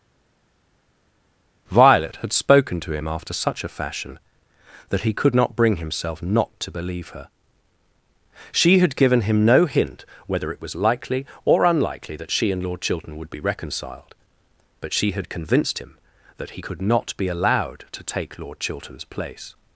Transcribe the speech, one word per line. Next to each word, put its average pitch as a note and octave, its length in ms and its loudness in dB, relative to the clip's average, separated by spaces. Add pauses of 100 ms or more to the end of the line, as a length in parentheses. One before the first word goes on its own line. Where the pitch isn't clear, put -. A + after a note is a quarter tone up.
(1700)
Violet G#2 500 6
had G#2 120 -6
spoken C#3 480 4
to D#2+ 120 -6
him D2+ 140 -4
after D#2+ 260 -6
such - 320 -4
a D#2+ 40 -8
fashion C#2+ 500 -8 (720)
that - 140 0
he A2 100 2
could C3 220 2
not B2 220 2
bring A2+ 200 4
himself E2 460 -6
not G2+ 280 2 (100)
to F#2+ 100 -8
believe F2 380 -6
her. C2+ 180 -14 (1300)
She F#3 260 4
had F3 180 2
given B2 260 4
him G#2+ 220 4
no C3 200 6
hint A#2 400 -2 (220)
whether D#2+ 260 -2
it - 80 -12
was - 140 -10
likely B2+ 520 -2 (180)
or F3+ 200 4
unlikely G2 520 0
that D#2+ 140 -12
she G#2 200 0
and F#2 120 -2
Lord F2+ 180 -4
Chiltern D#2+ 360 -4
would D#2 140 -10
be D2 100 -10
reconciled; C#2+ 760 -6 (640)
but D#2 140 -8
she G#2 180 0
had F2+ 180 -6
convinced E2+ 500 0
him - 200 -12 (400)
that - 140 -8
he F#2 120 -12
could F2+ 220 -8
not A2 340 0
be F#2+ 120 -2
allowed F2 640 0
to - 100 -14
take - 380 -8
Lord D2 180 -10
Chiltern's - 460 -10
place. - 500 -10 (220)